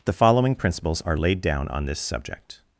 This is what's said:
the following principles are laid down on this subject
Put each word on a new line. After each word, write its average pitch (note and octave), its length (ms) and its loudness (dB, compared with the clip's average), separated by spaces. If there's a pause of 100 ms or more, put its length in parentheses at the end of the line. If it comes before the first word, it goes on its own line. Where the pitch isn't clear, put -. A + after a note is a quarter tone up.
the G2+ 80 0
following B2 440 4
principles E2 460 -2
are D#2 180 -2
laid F2+ 240 2
down D2 300 -2
on C#2+ 160 -4
this C#2+ 140 -4
subject - 600 -10 (200)